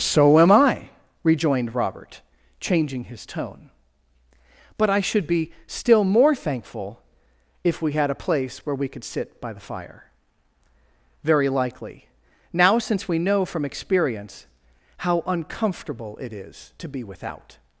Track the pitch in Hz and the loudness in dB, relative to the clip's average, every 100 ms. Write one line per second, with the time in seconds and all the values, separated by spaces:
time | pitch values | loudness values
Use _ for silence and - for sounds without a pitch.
0 | - 156 147 156 175 214 277 104 - - | 2 4 6 8 8 8 6 0 -8 -20
1 | _ _ 165 160 160 131 117 120 104 95 | _ _ 0 2 2 0 -2 -2 -2 -4
2 | - - _ _ _ _ - 175 151 131 | -18 -20 _ _ _ _ -2 0 0 -4
3 | 117 117 - 170 110 71 - _ _ _ | -10 -14 -12 -8 -8 -10 -20 _ _ _
4 | _ _ _ _ _ _ _ - 214 202 | _ _ _ _ _ _ _ 0 2 2
5 | 190 214 156 170 160 - - - - 220 | 2 -2 0 -2 -2 -10 -14 -6 4 4
6 | 190 208 285 285 - 127 - 117 101 113 | 6 4 4 2 -2 -6 -8 -10 -10 -12
7 | _ _ _ _ _ _ 180 156 156 147 | _ _ _ _ _ _ -2 0 -2 0
8 | 143 135 - 151 131 - - 135 139 131 | -2 -2 -2 -2 -2 -8 -8 -4 -4 -6
9 | - 143 - _ 117 101 - 104 87 78 | -10 -8 -8 _ -10 -10 -10 -10 -10 -18
10 | - _ _ _ _ _ _ _ _ _ | -20 _ _ _ _ _ _ _ _ _
11 | _ _ 147 151 139 135 127 - 107 - | _ _ 2 2 2 0 -2 -6 -16 -16
12 | _ _ _ _ _ 170 180 233 - 202 | _ _ _ _ _ 2 4 2 0 -4
13 | - 165 175 202 185 165 143 - - 185 | -2 -2 0 0 -2 -4 -6 -8 -2 0
14 | 147 107 104 - - _ _ _ _ - | 0 -4 -10 -18 -20 _ _ _ _ -6
15 | 175 175 170 175 160 - 214 175 - 120 | 0 0 0 -4 -6 -2 -2 -2 -10 -8
16 | 110 107 123 107 95 - - - 160 127 | -10 -10 -10 -10 -14 -18 -20 -14 -10 -10
17 | 107 92 107 76 - - _ _ | -10 -10 -12 -12 -18 -20 _ _